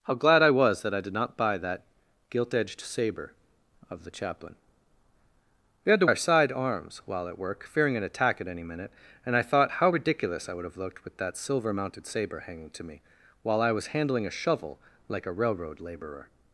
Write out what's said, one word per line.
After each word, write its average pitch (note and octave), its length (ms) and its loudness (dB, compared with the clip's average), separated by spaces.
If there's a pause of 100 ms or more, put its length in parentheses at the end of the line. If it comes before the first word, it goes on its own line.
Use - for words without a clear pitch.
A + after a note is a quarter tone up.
How C3+ 100 0
glad D#3 260 8
I D#3 80 8
was B2+ 320 6
that G2+ 140 -2
I G2 60 0
did F#2 120 -8
not A2 240 -2
buy G#2 220 0
that F2+ 240 -6 (480)
gilt A#2+ 240 -2
edged G#2+ 260 -2
saber G#2+ 540 -6 (520)
of D#2+ 160 -14
the E2 60 -14
chaplain. E2 460 -10 (1300)
We F#3+ 60 6
had G#3+ 80 6
to F3+ 80 4
our A#2 100 4
side D#3 360 4
arms A#2+ 540 -4
while F2+ 220 -4
at F2+ 100 -10
work, F#2 300 -6
fearing D3 280 2
an G#2 80 -2
attack A#2 360 0
at F#2 80 -6
any F2 140 -8
minute, E2+ 300 -10 (340)
and B2 100 0
I A#2+ 60 4
thought C#3 300 4
how F3+ 180 4
ridiculous C#3 600 0
I F#2 40 -8
would F2 120 -8
have E2+ 120 -10
looked F#2 280 -8
with - 120 -12
that F#2 200 -4
silver A2+ 340 -2
mounted G2 340 -4
saber F#2 360 -4
hanging D#2+ 300 -14
to - 120 -14
me, D2+ 180 -12 (400)
while A2 200 0
I A2+ 100 4
was G#2+ 160 -2
handling C3+ 380 0
a F2+ 60 -4
shovel E2+ 480 -2 (280)
like G2+ 180 -6
a F#2 60 -4
railroad F2 480 -2
laborer. D#2 480 -12 (260)